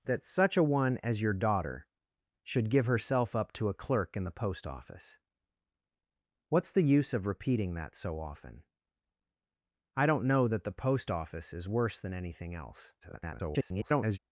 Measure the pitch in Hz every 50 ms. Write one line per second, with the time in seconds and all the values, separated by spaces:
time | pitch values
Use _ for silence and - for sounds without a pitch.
0 | _ 131 123 117 - - - - 190 190 - 190 165 147 143 139 131 131 127 -
1 | - 120 113 104 110 107 104 92 110 107 104 95 76 71 64 71 - _ _ _
2 | _ _ _ _ _ _ _ _ _ - - 127 110 107 123 139 120 123 123 113
3 | - - 135 127 120 - - 113 104 - - - 110 104 95 - - - 135 110
4 | 90 - - 98 92 87 - - 117 101 92 - - 76 67 65 - - - 92
5 | - - - _ _ _ _ _ _ _ _ _ _ _ _ _ _ _ _ _
6 | _ _ _ _ _ _ _ _ _ _ 147 180 - - - 196 165 139 139 147
7 | 139 - - 110 92 101 92 _ - 131 127 107 101 90 85 82 80 - - -
8 | - 92 80 78 80 76 71 - - 65 57 62 - _ _ _ _ _ _ _
9 | _ _ _ _ _ _ _ _ _ _ _ _ _ _ _ _ _ _ _ 135
10 | 143 151 156 123 123 131 135 135 127 113 110 101 - 101 95 - - 131 135 123
11 | - - 95 82 80 - - 82 - - - 85 90 95 104 120 120 110 - -
12 | - 95 92 90 90 87 82 - 87 85 85 85 71 57 - - - - _ _
13 | - - - - - 82 76 - 92 78 76 135 - - 92 95 - - 156 139
14 | 110 110 101 98 _ _